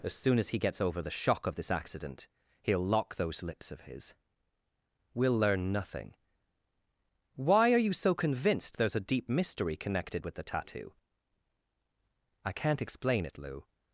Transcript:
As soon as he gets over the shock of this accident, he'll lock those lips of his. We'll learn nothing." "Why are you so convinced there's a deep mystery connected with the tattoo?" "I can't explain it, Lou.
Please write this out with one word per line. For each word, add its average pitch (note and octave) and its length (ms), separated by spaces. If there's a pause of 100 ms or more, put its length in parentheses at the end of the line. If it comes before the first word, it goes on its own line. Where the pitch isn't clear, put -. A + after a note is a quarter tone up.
As F#2+ 100
soon B2+ 260
as G2+ 100
he A#2 80
gets G2 240
over F2 200
the D#2 80
shock - 360
of E2+ 100
this E2+ 160
accident, D2 560 (340)
he'll F#2 220
lock G#2+ 320
those E2 280
lips - 280
of D2 100
his. - 340 (960)
We'll B2 240
learn G2 340
nothing." D#2 440 (1200)
"Why G3+ 360
are A#3+ 60
you G#3+ 160
so F#3 200
convinced C#3+ 640
there's A2 180
a A2+ 40
deep A#2+ 300
mystery A2+ 460
connected F2+ 500
with E2 120
the E2 80
tattoo?" - 500 (1500)
"I F#2+ 80
can't D3+ 300
explain A2+ 440
it, - 120
Lou. C#2+ 280 (280)